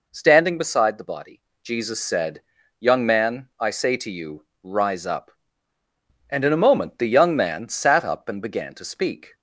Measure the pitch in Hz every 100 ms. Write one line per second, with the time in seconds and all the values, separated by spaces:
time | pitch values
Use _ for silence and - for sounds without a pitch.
0 | _ - 160 151 170 165 156 131 110 107
1 | 90 78 - - _ _ - 117 110 110
2 | - 92 80 78 _ _ _ _ 117 127
3 | 117 113 113 123 131 _ 110 - 131 123
4 | 113 90 78 76 _ _ 92 101 101 92
5 | 87 82 _ _ _ _ _ _ _ _
6 | _ _ _ 139 139 156 233 - 87 -
7 | 117 123 175 147 90 80 113 - 143 143
8 | 92 78 - 101 107 95 71 - - -
9 | 180 - - _